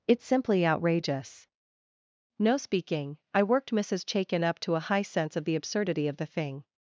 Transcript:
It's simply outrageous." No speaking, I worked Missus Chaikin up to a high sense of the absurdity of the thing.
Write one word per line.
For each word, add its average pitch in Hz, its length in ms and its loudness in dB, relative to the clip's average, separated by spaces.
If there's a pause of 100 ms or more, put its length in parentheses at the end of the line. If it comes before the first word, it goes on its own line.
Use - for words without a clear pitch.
It's 233 180 4
simply 220 400 2
outrageous." 165 800 0 (920)
No 220 180 4
speaking, 156 640 -4 (160)
I 196 80 6
worked 247 280 0
Missus 202 320 -2
Chaikin 185 400 -2
up 170 180 0
to 170 120 -2
a 160 60 0
high 202 240 0
sense 160 320 -4
of 151 100 -4
the 160 100 0
absurdity 160 520 -2
of 143 100 -4
the 160 80 -4
thing. 143 400 -8 (200)